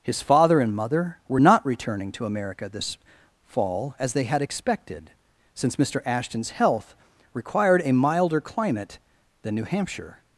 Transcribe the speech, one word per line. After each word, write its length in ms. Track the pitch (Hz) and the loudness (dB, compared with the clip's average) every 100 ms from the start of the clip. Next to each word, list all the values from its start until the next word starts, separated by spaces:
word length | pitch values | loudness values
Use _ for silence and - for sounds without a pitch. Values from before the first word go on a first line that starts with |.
His 200 | - 113 | -6 -6
father 380 | - 147 165 160 | 4 6 6 4
and 160 | 117 | 2
mother 420 | 104 110 156 175 - - | 0 -2 -2 -4 -8 -2
were 140 | 131 | 6
not 260 | 151 220 | 8 6
returning 460 | 139 117 - 98 98 | 2 -6 -6 -6 -8
to 120 | - | -8
America 440 | 113 104 98 92 101 | -6 -4 -6 -8 -12
this 280 | 101 - - _ - _ _ | -8 -10 -12 _ -20 _ _
fall 500 | _ - 98 92 139 - | _ -4 -2 -2 -6 -6
as 140 | 131 | -4
they 100 | 147 | -2
had 180 | 113 147 | -2 -2
expected, 720 | 143 - - 220 - 78 80 _ _ _ _ | -4 -4 -4 -4 -6 -14 -16 _ _ _ _
since 240 | - 131 - | -4 -2 0
Mister 220 | 139 135 | 0 0
Ashton's 460 | 123 123 120 117 113 | -2 -4 -4 -8 -8
health 440 | - 226 113 - _ _ _ _ | 0 2 2 -6 _ _ _ _
required 480 | 123 - 202 202 180 | -10 -4 0 4 4
a 80 | 147 | 4
milder 480 | 127 143 165 180 156 | 2 2 2 0 0
climate 600 | - - 214 107 101 - _ _ _ _ | -4 -4 -2 -2 -6 -16 _ _ _ _
than 120 | 110 | -6
New 100 | 107 | -6
Hampshire. 540 | 110 196 190 - 80 - _ | -4 -4 -4 -8 -14 -20 _